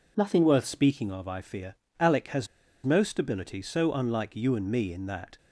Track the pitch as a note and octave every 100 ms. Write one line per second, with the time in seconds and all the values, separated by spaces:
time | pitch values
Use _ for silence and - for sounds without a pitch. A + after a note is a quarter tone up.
0 | _ - G3+ F3+ D#3+ C3+ - - C#3 C#3
1 | G#2 F#2+ F#2 F#2 - G2+ F#2 - _ -
2 | E3+ C#3 - C#3 - _ _ _ C3 E3
3 | G#3 - C#3+ G2+ F2+ F#2+ - E3 E3 C#3
4 | B2 A2+ G#2+ - B2 A#2 G2 A#2+ G2 E2+
5 | F#2+ F#2 - - _